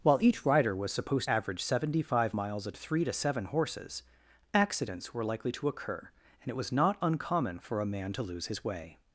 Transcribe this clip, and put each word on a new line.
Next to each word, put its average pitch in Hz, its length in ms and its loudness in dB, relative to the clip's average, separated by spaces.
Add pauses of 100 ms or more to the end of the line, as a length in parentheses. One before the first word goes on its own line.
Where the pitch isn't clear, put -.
While 143 180 6
each 233 240 4
rider 135 300 6
was 98 160 -2
supposed 127 380 0
average 107 340 0
seventy 151 380 0
five 117 340 0
miles 104 320 -4
a 104 100 -4
three 160 300 -2
to 127 80 0
seven 131 340 -2
horses, - 560 -4 (520)
accidents 123 600 0
were 117 100 -2
likely 110 280 -2
to - 160 -4
occur, - 420 -6 (320)
and - 80 -6
it 113 60 -6
was 127 160 -4
not 160 300 2
uncommon 156 580 0
for 110 200 -2
a 104 60 0
man 101 280 -2
to 127 100 -4
lose 87 240 -6
his - 160 -6
way. 85 340 -6 (160)